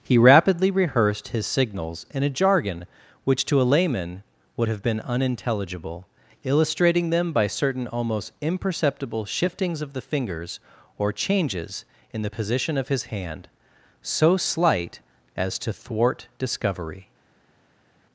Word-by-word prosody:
He 125 - +4
rapidly 170 +10 +8
rehearsed 120 - +1
his 110 -3 -2
signals 95 -10 -2
in 135 -1 -3
a 145 - +2
jargon 135 - +1 0.4
which 135 -1 +2
to 140 -3 +3
a 125 - +3
layman 120 - +1 0.3
would 115 -1 +1
have 110 -2 -3
been 110 0 -1
unintelligible, 105 -9 -3 0.4
illustrating 160 +5 +3
them 170 0 0
by 105 - +3
certain 130 0 -2
almost 115 -4 -3
imperceptible 150 - -2
shiftings 175 - -2
of 140 -2 -7
the 130 - -5
fingers 95 - -5 0.4
or 105 0 0
changes 105 - -2 0.3
in 110 - -5
the 105 0 -4
position 120 +8 -2
of 135 -1 -2
his 135 -3 -1
hand, 90 -7 -8 0.5
so 165 +4 +4
slight 165 - +1 0.4
as 95 0 -2
to 110 - -4
thwart 115 +4 -2
discovery. 95 -8 -4
125 Hz, 130 wpm, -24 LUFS, 105-155 Hz, 0.5 s, rapidly